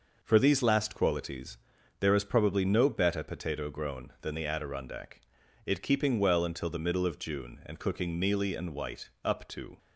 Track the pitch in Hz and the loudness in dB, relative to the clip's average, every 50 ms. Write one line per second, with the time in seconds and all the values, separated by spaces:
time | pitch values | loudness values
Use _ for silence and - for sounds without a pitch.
0 | _ _ _ _ _ - 113 110 117 143 147 131 131 117 107 107 104 - - - | _ _ _ _ _ 4 6 6 8 6 4 4 4 4 4 2 0 -2 -2 2
1 | 92 82 76 73 - - 69 64 65 - - - _ _ _ _ _ _ _ _ | 2 2 2 0 -4 -6 -10 -10 -10 -12 -16 -18 _ _ _ _ _ _ _ _
2 | 98 98 101 101 - - - 120 107 101 90 101 95 95 101 110 127 143 113 - | 2 4 4 2 2 2 2 4 4 4 2 2 2 4 4 4 4 2 2 2
3 | 90 87 - 80 78 - 85 73 - 82 76 69 73 73 - 76 76 71 67 64 | 2 2 2 0 -6 -6 -10 -6 -4 -4 -4 -2 -4 -6 -4 -4 -6 -4 -6 -8
4 | 64 64 - _ - 80 76 80 80 76 78 78 73 71 69 69 67 62 60 53 | -12 -14 -18 _ -6 -4 -4 -4 -4 -4 -4 -4 -4 -6 -6 -8 -8 -8 -10 -12
5 | 50 _ - - _ _ _ _ _ _ _ _ _ - 98 92 - - 139 135 | -12 _ -20 -20 _ _ _ _ _ _ _ _ _ -4 -4 -2 0 0 0 2
6 | 143 139 123 107 98 92 87 85 87 85 82 - - 82 78 78 80 87 87 92 | 2 0 2 4 4 4 4 4 2 0 -2 -4 -4 -4 -4 -2 -2 0 2 2
7 | 90 90 78 - - 80 76 69 62 60 57 - - - 80 - - 101 90 - | 0 0 -2 -4 -6 -6 -6 -6 -6 -10 -14 -14 -12 -14 -12 -4 -4 -4 -2 -2
8 | 90 87 82 85 92 98 101 98 101 98 87 - 87 87 73 71 69 64 58 - | -4 -2 -2 0 0 0 0 0 0 -2 -2 -4 -4 -6 -4 -6 -6 -6 -8 -10
9 | - - _ _ _ 104 104 - - - - - 64 50 - - _ _ _ | -14 -18 _ _ _ -2 -2 -2 -6 -12 -10 -10 -10 -10 -14 -20 _ _ _